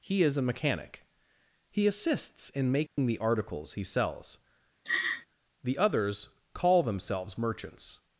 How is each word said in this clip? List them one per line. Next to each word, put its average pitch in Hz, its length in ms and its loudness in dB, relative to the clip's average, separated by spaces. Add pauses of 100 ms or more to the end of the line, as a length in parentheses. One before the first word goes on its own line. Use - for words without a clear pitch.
"He 196 220 2
is 143 120 4
a 131 120 2
mechanic; 120 580 -4 (640)
he 202 160 0
assists - 640 0
in 131 220 0
making 139 340 0
the 117 140 0
articles 107 540 -2
he 101 100 -4
sells; 92 560 -2 (1200)
the 123 160 -2
others 110 600 0 (140)
call 180 300 4
themselves 95 560 -2
merchants." - 640 -6 (180)